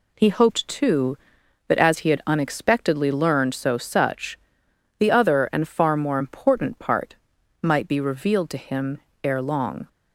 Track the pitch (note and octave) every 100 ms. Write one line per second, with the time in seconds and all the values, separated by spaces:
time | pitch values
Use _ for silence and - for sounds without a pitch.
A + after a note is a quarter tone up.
0 | _ _ G#3+ - A#3 - - - C#4 D3+
1 | C3 C#3 _ _ _ _ _ - D#3+ D#3+
2 | E3 C#3+ - D3+ C#3 - - A#3+ - D3
3 | C#3+ C#3 E3 D3 C3 - C#3 A#2+ - F#3+
4 | B2+ - - - _ _ _ _ _ _
5 | G#3+ A#3 G#3 C#3 C3 D3+ D#3 - D#3+ D3+
6 | D3 C#3 C#3 - - C4 - - - A#2
7 | - - _ _ _ _ E3+ D3 - C#3+
8 | C#3 C3+ G3 G#3 D#3+ C3+ - C3+ C3+ C#3
9 | _ _ C#3+ C3 C3 D3+ A#2 C2+ - _
10 | _